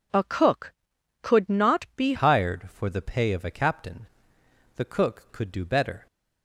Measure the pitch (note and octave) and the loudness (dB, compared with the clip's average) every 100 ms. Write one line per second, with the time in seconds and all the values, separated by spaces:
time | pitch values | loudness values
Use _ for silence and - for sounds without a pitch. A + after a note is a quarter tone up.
0 | _ G3 - - D4+ - - _ _ _ | _ -2 -2 2 2 2 -10 _ _ _
1 | _ _ - A3+ F#3 G3+ G#3+ E4 - - | _ _ 2 2 2 2 2 2 -4 -4
2 | C4 C4 - B2+ F2 F2 F#2+ - G2+ F#2 | -2 2 4 4 2 -4 -12 -6 -4 -4
3 | - - A2+ F#2 F2+ - D3 - - F2 | -6 -2 0 -2 -6 -2 -2 -2 -12 -14
4 | A2 _ _ _ _ _ _ - B2+ - | -18 _ _ _ _ _ _ -10 -6 -2
5 | D#3+ - _ - G2+ F#2+ F2 C3 - - | -2 -2 _ -10 -8 -6 -2 -2 -2 -10
6 | _ _ _ _ | _ _ _ _